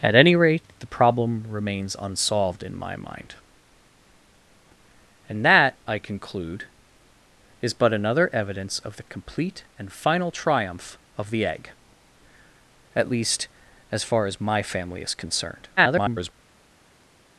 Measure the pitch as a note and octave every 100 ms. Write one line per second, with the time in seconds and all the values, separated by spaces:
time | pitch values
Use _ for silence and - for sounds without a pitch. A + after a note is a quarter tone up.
0 | A2 A2+ E3 F3 E3 D#3+ - - - -
1 | A#2+ B2 A#2 A2+ A2 G#2+ G#2 G2 G2 -
2 | G2 F#2 - G#2+ F#2+ F2 G2 F2+ F2+ G2
3 | - - - - _ _ _ _ _ _
4 | _ _ _ _ _ _ _ _ _ -
5 | _ _ - G#2+ C3+ F#3 C3+ - - G#2+
6 | - G2+ - G#2 E2 F#2 - _ _ _
7 | _ _ _ _ _ - A#2+ - A#2+ G#2+
8 | G#2 C3 F3 A#2+ G2+ F#2+ G2 - - -
9 | - - - - F3 - - - G2 -
10 | D3+ F3 F3 - - C3+ F#2+ F2 - -
11 | _ - G#2 A2+ F#2+ - - - _ _
12 | _ _ - - - _ _ _ _ -
13 | - A#2+ A2+ - - - - - _ A2
14 | - A#2 G2+ - G#2 G#2+ G2 F#2+ F2 F2+
15 | E2 - E2 - E2 - - - D#3+ D3+
16 | A2+ A2 F2 _ _ _ _ _ _ _
17 | _ _ _